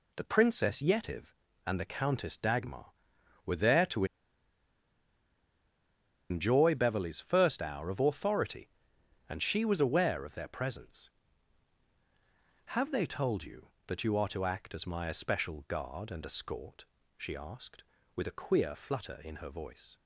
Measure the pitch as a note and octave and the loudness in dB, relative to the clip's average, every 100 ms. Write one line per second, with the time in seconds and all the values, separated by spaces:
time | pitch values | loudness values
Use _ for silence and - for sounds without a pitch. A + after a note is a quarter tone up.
0 | _ - - - A#3 - G#2 - D3 A3 | _ -10 2 6 6 4 0 2 2 0
1 | - - - _ _ _ - F#2 E2+ - | -2 -10 -10 _ _ _ -4 -2 -4 -2
2 | C3+ C3 D#2+ - G#2+ B2 D2+ B1+ - _ | 0 0 -4 -2 0 0 -2 -10 -14 _
3 | _ _ _ _ - F2 A2 D3 F#3 - | _ _ _ _ -4 4 6 6 4 2
4 | F#2+ _ _ _ _ _ _ _ _ _ | 0 _ _ _ _ _ _ _ _ _
5 | _ _ _ _ _ _ _ _ _ _ | _ _ _ _ _ _ _ _ _ _
6 | _ _ _ F2 F#2+ C3 E3 C#3 A#2+ G#2+ | _ _ _ -2 4 6 6 4 2 2
7 | E2+ E2 - F#3 F3 - D2+ D2 D#2+ G2 | -2 -6 0 4 4 2 -6 -4 -6 2
8 | C#3+ - G3+ G#3 B2+ - - _ _ _ | 2 2 0 0 0 -4 -14 _ _ _
9 | _ _ _ D#2+ - G#3+ A3 F#3 C3+ D#3 | _ _ _ -4 -2 0 0 2 4 4
10 | F3 D#2+ C#2 - D2 - C3 - A#1+ - | 2 0 -6 -8 -10 -4 -6 -6 -14 -20
11 | - _ _ _ _ _ _ _ _ _ | -20 _ _ _ _ _ _ _ _ _
12 | _ _ _ _ _ _ - A#3 C#4 D#4 | _ _ _ _ _ _ -4 -2 0 0
13 | E3 - C3 G2+ - - - _ - F#2 | -2 0 0 0 -6 -14 -20 _ -8 -2
14 | A2+ G#2 G2+ G2 F#2 F#2 - - - E2+ | 2 2 2 0 -2 -2 -6 -8 -6 -4
15 | E2 D#2+ - G2 - D2+ C#2+ D#2+ C2+ D2+ | -4 -4 -2 -2 -2 -6 -4 -4 -4 -8
16 | G#2+ E2 C#2+ - - B1 C#2 - - _ | -8 -8 -6 -6 -4 -8 -8 -16 -20 _
17 | _ _ - C#2+ D2+ A#2+ - - _ _ | _ _ -8 -8 -8 -12 -14 -18 _ _
18 | _ - - - - F3+ D#2+ D2+ - C#3 | _ -4 -4 -4 2 2 2 -4 -6 -6
19 | - B1+ D#2 - C#2+ D#2+ C#2 - - - | -6 -10 -10 -10 -10 -8 -10 -12 -18 -18